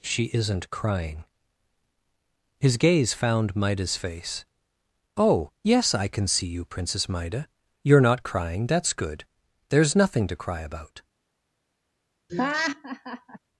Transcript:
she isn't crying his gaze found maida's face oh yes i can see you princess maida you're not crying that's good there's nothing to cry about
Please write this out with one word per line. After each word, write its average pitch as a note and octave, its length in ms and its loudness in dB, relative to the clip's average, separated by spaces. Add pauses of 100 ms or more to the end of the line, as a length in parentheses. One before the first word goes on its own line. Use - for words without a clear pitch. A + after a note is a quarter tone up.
she - 320 -2
isn't G#2 380 -2
crying E2 540 -4 (1300)
his B2+ 180 2
gaze D#3+ 360 4
found A2+ 420 0
maida's G2 400 0
face - 500 -10 (720)
oh E3 360 2 (120)
yes A#3+ 300 2
i G2+ 140 -2
can G2+ 200 -2
see - 200 -2
you F2 180 -8
princess - 420 -6
maida F2 400 -6 (360)
you're C#3+ 180 8
not B2 220 4
crying F2+ 440 -4
that's E3+ 260 0
good D2+ 320 -6 (440)
there's D3 260 4
nothing F#3+ 320 4
to F2+ 80 -4
cry E2+ 260 -8
about D#2+ 420 -14 (2500)